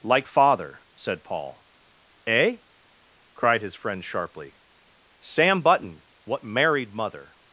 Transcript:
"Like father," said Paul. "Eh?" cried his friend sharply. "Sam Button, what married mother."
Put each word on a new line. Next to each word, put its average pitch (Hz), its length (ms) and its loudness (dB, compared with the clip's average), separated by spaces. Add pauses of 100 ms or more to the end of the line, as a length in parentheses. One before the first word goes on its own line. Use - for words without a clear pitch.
"Like 127 260 2
father," 120 600 2 (100)
said 92 280 -8
Paul. 73 420 -12 (600)
"Eh?" 156 340 0 (760)
cried 117 260 2
his 101 140 -10
friend 95 280 -8
sharply. 82 540 -8 (640)
"Sam 180 420 0
Button, 123 420 0 (220)
what 120 180 -8
married 127 500 -2
mother." 87 420 -10 (180)